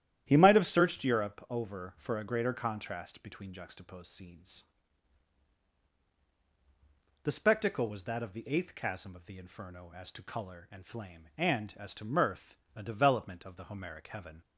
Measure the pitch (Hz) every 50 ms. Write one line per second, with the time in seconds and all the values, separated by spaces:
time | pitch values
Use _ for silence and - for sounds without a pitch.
0 | _ _ _ _ _ - 143 147 175 196 208 214 175 - - 175 175 170 - -
1 | - 131 120 110 104 104 - - - _ 127 120 117 98 101 95 90 92 - -
2 | - - 117 107 107 98 120 117 117 123 123 - - 117 107 104 - - 98 87
3 | 87 - - - - 104 - - 101 95 90 95 87 - - - 90 - 92 90
4 | 87 - - - 98 87 85 82 87 - - - - _ _ _ _ _ _ _
5 | _ _ _ _ _ _ _ _ _ _ _ _ _ _ _ _ _ _ _ _
6 | _ _ _ _ _ _ _ _ _ _ _ _ _ _ _ _ _ _ _ _
7 | _ _ _ _ _ 147 - - - 214 220 220 - 226 - - 123 107 104 101
8 | 92 - 117 117 117 101 92 113 107 123 139 170 180 - - - - 107 92 92
9 | - 98 90 90 85 - 98 92 90 90 - - 101 90 90 90 90 85 85 90
10 | 92 - - - - - - 117 104 92 90 87 90 _ 104 92 87 - - 117
11 | 104 92 82 82 82 80 _ - 160 165 143 110 107 101 - - 104 101 - -
12 | 107 107 135 175 151 104 92 - - - - _ _ _ _ 110 101 117 110 101
13 | 139 139 131 110 - - 92 82 - 98 90 - - - 107 98 92 85 78 80
14 | _ - - 107 82 80 78 80 _ _ _